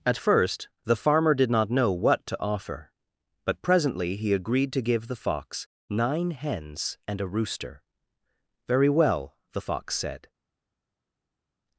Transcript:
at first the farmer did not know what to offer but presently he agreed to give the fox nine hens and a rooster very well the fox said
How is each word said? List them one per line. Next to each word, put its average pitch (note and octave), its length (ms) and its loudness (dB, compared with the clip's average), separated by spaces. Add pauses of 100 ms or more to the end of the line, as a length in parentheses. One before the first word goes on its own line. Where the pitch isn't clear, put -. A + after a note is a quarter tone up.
at B2 120 0
first - 540 2 (160)
the A2+ 120 2
farmer D#3 380 2
did B2+ 160 2
not A2 200 2
know B2 200 2
what F#2+ 360 2
to - 120 -6
offer G2 540 -6 (520)
but - 180 -2
presently B2+ 520 2
he G2+ 180 0
agreed B2 400 0
to C3+ 80 0
give A#2 280 -2
the B2 80 -6
fox - 500 -6 (220)
nine C#3 420 -2
hens G2+ 760 -6
and G2+ 120 -4
a G2 80 -2
rooster F2+ 560 -6 (840)
very C3+ 240 4
well A2 460 2 (160)
the G2 80 -4
fox - 360 -6
said C#2 320 -8 (1500)